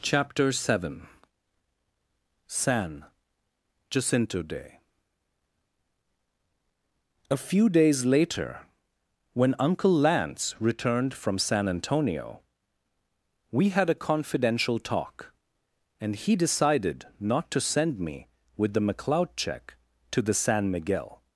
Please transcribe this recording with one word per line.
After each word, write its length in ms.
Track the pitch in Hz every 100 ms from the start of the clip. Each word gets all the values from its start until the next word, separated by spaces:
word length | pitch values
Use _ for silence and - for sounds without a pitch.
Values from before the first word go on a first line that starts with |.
CHAPTER 480 | - 147 139 - 135
seven 540 | 127 - 104 85 69 - _ _ _ _ _ _ _ _ _ _ _ _ _ _
SAN 580 | - - 120 90 73 - _ _ _ _ _ _ _ _
JACINTO 500 | 135 - 127 113 92
DAY 380 | 78 67 65 - _ _ _ _ _ _ _ _ _ _ _ _ _ _ _ _ _ _ _ _ _ _ _ _ _
A 80 | 139
few 320 | - 190 226
days 340 | 165 156 139
later, 580 | 127 139 165 - 65 - - _ _ _ _ _ _
when 200 | 120 127 131
Uncle 340 | 139 180 196
Lance 640 | 170 147 160 78 - - -
returned 540 | 113 113 123 120 131
from 240 | - - 95
San 320 | - 107 101
Antonio, 720 | 87 - 143 135 78 57 110 _ _ _ _ _ _ _ _ _ _ _
we 180 | 117 202
had 220 | 190 180
a 100 | 156
confidential 760 | - 156 147 143 120 117 - 113
talk, 540 | - 98 71 - - _ _ _ _ _ _ _
and 160 | 107
he 200 | 101 -
decided 680 | 214 170 - 147 147 95 65 - _
not 320 | 104 131 -
to 100 | 139
send 380 | - 143 160 110
me 280 | 82 69 - _ _ -
with 160 | 104
the 80 | 104
McLeod 460 | 104 98 - 156 180 -
check 380 | - 62 - - _ _ _
to 140 | -
the 100 | 107
San 380 | 101 - 107 98
Miguel. 500 | 87 80 92 58 - _